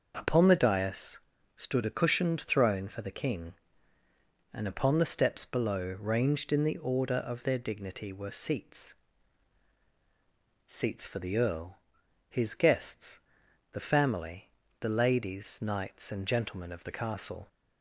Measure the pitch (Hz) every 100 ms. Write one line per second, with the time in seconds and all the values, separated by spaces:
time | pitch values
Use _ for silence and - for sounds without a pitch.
0 | _ - - 160 185 175 117 95 95 -
1 | - - _ _ _ _ - 127 110 -
2 | 165 - 175 165 - 147 117 98 98 -
3 | 101 - 135 92 82 - _ _ _ _
4 | _ _ _ _ _ 113 104 - 135 156
5 | 160 - 123 - - 123 110 98 90 95
6 | 104 113 135 147 - 147 151 165 143 127
7 | 127 127 - 120 - 127 120 104 95 -
8 | 104 95 101 - - 151 - - - -
9 | _ _ _ _ _ _ _ _ _ _
10 | _ _ _ _ _ _ _ - 117 -
11 | - 98 90 104 120 82 87 - _ _
12 | _ _ _ - 110 - 165 - - -
13 | - - _ _ _ _ _ 101 - 147
14 | 139 95 80 90 - _ _ _ 113 110
15 | 123 127 98 95 - - 107 101 95 -
16 | - 101 98 120 110 95 87 87 - -
17 | 113 104 - 87 90 _ _ _